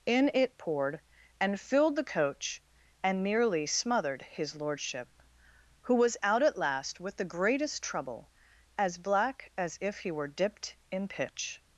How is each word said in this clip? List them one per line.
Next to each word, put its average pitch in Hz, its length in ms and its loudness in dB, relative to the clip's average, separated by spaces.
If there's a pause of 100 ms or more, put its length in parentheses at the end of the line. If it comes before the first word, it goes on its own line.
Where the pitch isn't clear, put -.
In 262 260 4
it 262 240 2
poured, 147 440 -2 (400)
and 196 180 0
filled 294 380 4
the 294 80 0
coach, - 580 -2 (400)
and 190 180 2
nearly 202 460 2
smothered 165 540 0
his - 340 -8
Lordship, 147 540 -6 (720)
who 247 140 2
was 240 280 4
out 208 180 4
at 294 160 4
last 165 440 -2
with 190 160 -8
the 202 80 -2
greatest 208 580 0
trouble, 131 480 -8 (460)
as 180 200 0
black 202 600 0
as 175 240 -4
if 202 180 -4
he 180 140 -4
were 147 160 -4
dipped - 480 -4 (120)
in 190 200 -4
pitch. - 520 -6 (160)